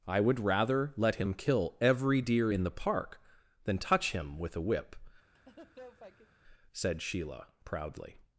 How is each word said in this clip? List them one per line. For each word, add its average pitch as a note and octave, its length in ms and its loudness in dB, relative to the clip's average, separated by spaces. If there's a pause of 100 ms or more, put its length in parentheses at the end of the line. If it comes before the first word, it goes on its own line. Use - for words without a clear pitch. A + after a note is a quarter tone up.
"I F#2 120 2
would A#2+ 200 4
rather A2+ 580 2
let A2 180 4
him F#2+ 200 -2
kill G#2 460 0
every C3 400 4
deer A#2 320 2
in F#2 140 2
the F2 60 0
Park - 520 -4 (420)
than G2 140 0
touch - 340 2
him D2 260 -6
with E2 160 -6
a E2+ 60 -4
whip," E2 340 -2 (1800)
said E2 300 -2
Sheila D2+ 460 -6 (180)
proudly. D2 500 -8 (220)